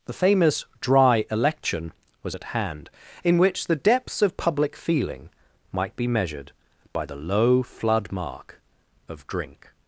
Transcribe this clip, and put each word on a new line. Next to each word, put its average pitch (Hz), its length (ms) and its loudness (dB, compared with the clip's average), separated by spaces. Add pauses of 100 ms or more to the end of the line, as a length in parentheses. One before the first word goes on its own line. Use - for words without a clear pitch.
The 120 80 -8
famous 185 520 2 (140)
"dry 127 500 4
election" 107 640 -2 (300)
was 90 120 -6
at 92 120 -10
hand, 82 460 -6 (340)
in 170 140 4
which 185 280 0
the 165 80 2
depths 226 480 0
of 190 140 0
public 147 400 -2
feeling 80 520 -2 (440)
might 95 240 -2
be 120 100 -2
measured 80 460 -2 (400)
by 78 120 -2
the 71 120 -10
low 110 460 2
flood 110 480 -2
mark 73 500 -8 (480)
of 76 180 -12
drink. 80 420 -8 (180)